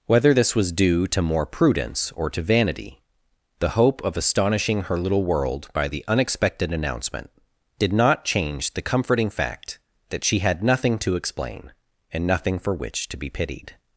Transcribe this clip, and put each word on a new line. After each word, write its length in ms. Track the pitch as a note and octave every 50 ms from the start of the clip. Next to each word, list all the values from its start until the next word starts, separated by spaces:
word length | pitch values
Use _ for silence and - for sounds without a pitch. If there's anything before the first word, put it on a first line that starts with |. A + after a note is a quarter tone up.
| _
Whether 280 | - A2+ A#2+ A2+ D3
this 240 | C#3+ B2+ A2+ - -
was 180 | A#2 G2 F2+ E2+
due 340 | F2+ G2 F2+ E2+ E2+ F#2
to 140 | F#2+ - F#2+
more 240 | E2+ D#2+ D#2+ D#2+ D2+
prudence 640 | - - - E3 D3+ G2+ D#2 A#1+ A1 - - - - -
or 140 | - D#2+ D2+
to 120 | - -
vanity 600 | E2 F2+ A2 A#2 A#2 F2+ D2+ A2 G#2+ G#2+ - _ _ _ _ _ _ _ _ _ _ _ _ _
the 100 | E2+ D#2+
hope 340 | - A2+ A#2 C3+ C3+ - -
of 120 | F#2 E2+
astonishing 680 | F2+ - - - - G2 G2+ G#2+ G#2 - - A2 G#2 F2+
her 140 | - F#2
little 260 | E2+ F2 F#2+ G2 G2+ F#2+
world 440 | F2 E2+ D2 C#2 B1+ C2 C#2 - - _
by 140 | D2+ D2
the 160 | C#2+ D2 C#2+ -
unexpected 680 | - A2 B2 B2+ - - - - F#2 - - F2+ D#2
announcement 580 | E2+ D#2+ D2+ C#2+ B1 A1+ - - - A1+ - - _ _ _ _ _ _ _ _ _ _
did 120 | G#2+ F2+
not 320 | G2 G#2+ A#2 C3+ D3+ - -
change 500 | - - G#2+ E2 D2 D2 C#2 - - _
the 80 | F#2
comforting 480 | - - - B2+ B2+ - B2+ - A2+ G#2
fact 500 | - - D2 B1 - _ - - - _ _ _ _ _ _ _
that 140 | - - -
she 160 | - - D#2
had 220 | F#2+ F#2+ F2 D#2+
nothing 360 | G2+ A#2+ B2+ B2+ - B2 A2+ G#2+
to 160 | - G2 F2+
explain 560 | F2 - - - - C2+ A#1+ - - - - - _ _ _ _ _ _ _
and 140 | - E2 F2
nothing 340 | F2 F#2 F2 - G2 F#2 F2
for 140 | - G2+ F#2+
which 340 | D#2 - A#1 - - -
to 100 | - -
be 120 | C#2+ C#2+ C#2
pitied. 440 | - - E2+ C#2 C#2 - - - - _ _ _ _